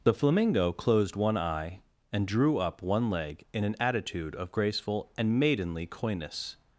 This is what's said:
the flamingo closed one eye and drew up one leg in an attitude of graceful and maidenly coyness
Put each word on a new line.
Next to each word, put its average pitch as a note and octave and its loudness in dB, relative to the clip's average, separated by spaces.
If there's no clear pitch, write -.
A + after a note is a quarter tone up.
the A2+ 6
flamingo C#3+ 4
closed G#2+ 2
one G#2+ 2
eye E2 -4
and G2+ 0
drew B2+ 2
up F2+ -2
one G#2 0
leg D#2 -4
in G#2 0
an G#2 0
attitude F#2 -2
of F2+ -8
graceful G#2 -2
and A2 2
maidenly F#2 0
coyness - -6